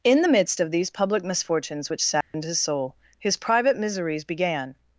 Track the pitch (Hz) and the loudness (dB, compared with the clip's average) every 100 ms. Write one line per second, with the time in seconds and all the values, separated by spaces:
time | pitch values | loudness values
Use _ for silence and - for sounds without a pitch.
0 | 240 277 349 233 175 - 165 170 185 - | 6 6 6 4 4 0 0 0 -2 -2
1 | 196 208 180 180 - 160 - 147 143 156 | 0 0 -2 -4 0 -2 -2 -8 -6 -4
2 | - 151 - 156 160 165 - 143 131 _ | 0 -2 -2 -8 -4 -4 -2 -2 -4 _
3 | _ _ 202 - - 226 254 240 214 196 | _ _ -4 -2 0 2 2 0 -2 -4
4 | 170 151 151 160 180 151 131 131 _ | -4 -4 -6 -4 -2 -2 -6 -14 _